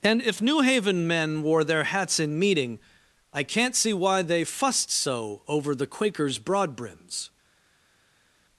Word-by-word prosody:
And 220 +3 +4
if 215 -4 -1
New 290 +7 +3
Haven 205 -10 +3
men 155 -2 0
wore 160 +1 +3
their 155 0 +1
hats 190 +2 +1
in 155 0 -2
meeting, 145 - +1 0.5
I 145 -1 -2
can't 235 - +1
see 225 -3 +4
why 190 0 +1
they 170 -1 0
fussed 260 - 0
so 115 -7 -2
over 150 0 -2
the 140 +1 -4
Quakers' 155 - -2
broadbrims. 125 - -5
165 Hz, 145 wpm, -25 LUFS, 145-205 Hz, 0.5 s, And